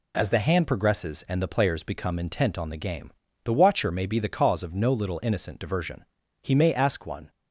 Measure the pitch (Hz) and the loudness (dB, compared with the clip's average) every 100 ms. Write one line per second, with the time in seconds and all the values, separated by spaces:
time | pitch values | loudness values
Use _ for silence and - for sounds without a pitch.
0 | _ - 107 113 104 175 156 110 104 104 | _ -2 2 2 4 2 2 2 2 2
1 | 82 76 - 92 92 - 98 82 - 98 | -2 -6 -4 -2 -2 2 2 2 -4 -4
2 | 92 85 87 - 127 90 80 80 98 80 | -2 -2 -4 -2 -2 -2 -6 -6 -6 -6
3 | 78 _ _ _ - 117 190 - 98 87 | -12 _ _ _ -2 4 4 4 -2 -2
4 | 95 110 104 - 139 87 85 90 120 123 | -2 -2 -2 2 2 2 -2 0 0 0
5 | 101 82 117 95 - - 82 92 78 - | -2 -2 -2 -2 -4 -8 -4 -4 -4 -12
6 | - _ _ _ - 135 160 123 135 - | -18 _ _ _ 0 4 4 2 0 0
7 | 82 73 76 _ _ | -6 -10 -12 _ _